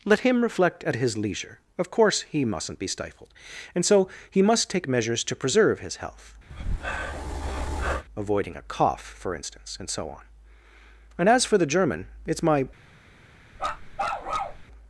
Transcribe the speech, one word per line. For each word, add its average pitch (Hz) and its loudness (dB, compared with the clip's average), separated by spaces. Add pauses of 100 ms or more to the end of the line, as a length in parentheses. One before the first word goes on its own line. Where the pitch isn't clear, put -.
Let 202 4
him 254 2
reflect 185 0
at 147 -2
his 117 0
leisure. 104 -6 (180)
Of 180 -4
course 214 4
he 147 -2
mustn't 95 -4
be 95 -4
stifled, - -10 (460)
and 175 2
so 196 6 (220)
he 190 4
must 226 4
take 180 -2
measures 117 0
to 127 -4
preserve 143 2
his 87 -8
health, - -12 (1800)
avoiding 101 -2
a - -12
cough, - -2
for 92 -6
instance, - -12
and 92 -10
so 78 -6
on... 73 -16 (960)
And 175 4
as 247 6
for 214 4
the 170 4
German, 135 0 (180)
it's 160 -2
my 147 4 (2250)